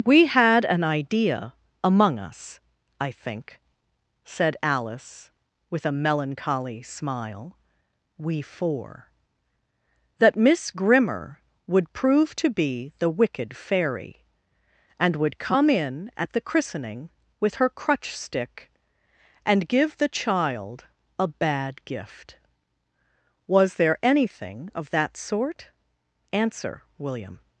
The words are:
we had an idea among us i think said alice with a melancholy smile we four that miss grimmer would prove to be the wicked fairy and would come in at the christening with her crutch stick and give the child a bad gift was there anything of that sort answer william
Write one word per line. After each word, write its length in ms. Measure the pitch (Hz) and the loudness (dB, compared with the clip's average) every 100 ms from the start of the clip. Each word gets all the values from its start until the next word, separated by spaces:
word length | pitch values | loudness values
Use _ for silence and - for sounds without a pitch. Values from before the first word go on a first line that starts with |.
we 240 | 233 302 330 | 8 6 8
had 380 | 269 226 226 | 6 6 4
an 180 | - 170 | 4 0
idea 680 | 160 151 147 220 214 120 117 _ _ _ | 2 0 0 0 0 -2 -6 _ _ _
among 340 | 185 190 208 117 | 2 4 4 0
us 420 | 90 - - - _ _ _ _ | -8 -14 -20 -20 _ _ _ _
i 120 | 143 | -6
think 500 | - 127 107 - - _ _ _ _ _ _ | -6 -10 -10 -14 -20 _ _ _ _ _ _
said 340 | - - 165 - | -18 0 0 0
alice 680 | 156 135 113 117 - - - _ _ _ _ | -2 -2 -4 -10 -16 -20 -20 _ _ _ _
with 160 | 165 | -4
a 60 | 156 | -4
melancholy 880 | 143 151 147 139 135 - 135 127 113 | 0 0 0 -2 -6 -4 -4 -4 -10
smile 760 | - - 147 123 110 101 147 - _ _ _ _ _ - | -14 -10 -6 -6 -8 -10 -16 -20 _ _ _ _ _ -10
we 240 | 156 156 | -6 -6
four 680 | 139 - 175 139 53 - - _ _ _ _ _ _ _ _ _ _ _ | -8 -4 -4 -4 -8 -18 -20 _ _ _ _ _ _ _ _ _ _ _
that 180 | 226 | 4
miss 360 | - 233 339 - | 6 4 4 -2
grimmer 680 | - 190 262 208 98 85 147 _ _ - | -4 4 4 4 -4 -10 -16 _ _ 0
would 260 | 185 175 | 0 0
prove 420 | - 262 285 311 - | -2 2 4 2 0
to 120 | 311 | -2
be 440 | 208 147 123 135 _ | 0 -2 -2 -8 _
the 140 | 170 | -4
wicked 440 | 165 226 - 117 | 0 0 0 -10
fairy 680 | 131 - 190 156 113 - - _ _ _ _ _ _ _ _ | -10 -2 -2 0 -4 -10 -18 _ _ _ _ _ _ _ _
and 160 | 180 156 | 0 2
would 200 | 151 - | -2 -2
come 320 | - 262 302 | 0 2 4
in 400 | 220 143 135 202 - | 2 -2 -6 -12 -8
at 140 | 165 | -6
the 100 | - | -6
christening 680 | - 320 - 160 117 110 165 _ _ _ | -2 -2 -2 -8 -8 -10 -14 _ _ _
with 160 | 208 | -4
her 140 | - 254 | 0 -2
crutch 480 | - - 285 - - | 0 -2 -2 -2 -14
stick 540 | - 135 123 - - _ _ _ _ _ _ _ | -8 -6 -6 -12 -20 _ _ _ _ _ _ _
and 240 | - 202 170 | 0 2 2
give 280 | 247 302 - | 2 0 0
the 120 | 294 | -2
child 760 | - - 190 156 120 98 123 - _ _ - | -2 -2 0 0 -2 -10 -14 -20 _ _ -4
a 80 | 185 | -4
bad 580 | - 160 139 135 135 | 0 -2 -2 -4 -10
gift 520 | - 127 101 - - - _ _ _ _ _ _ _ _ _ _ | -10 -10 -10 -18 -20 -20 _ _ _ _ _ _ _ _ _ _
was 300 | - 190 190 | 2 4 4
there 240 | - 160 - | 2 0 2
anything 680 | 247 285 247 - 92 104 170 | 2 2 2 -4 -14 -12 -10
of 160 | - 151 | -10 -4
that 260 | 160 151 | -2 -2
sort 540 | - - 208 269 - - _ _ _ _ _ _ | -6 -6 -4 -4 -8 -20 _ _ _ _ _ _
answer 500 | 196 226 - 110 - _ _ | -2 -2 -4 -10 -10 _ _
william 440 | 143 127 98 92 _ _ | -8 -8 -10 -16 _ _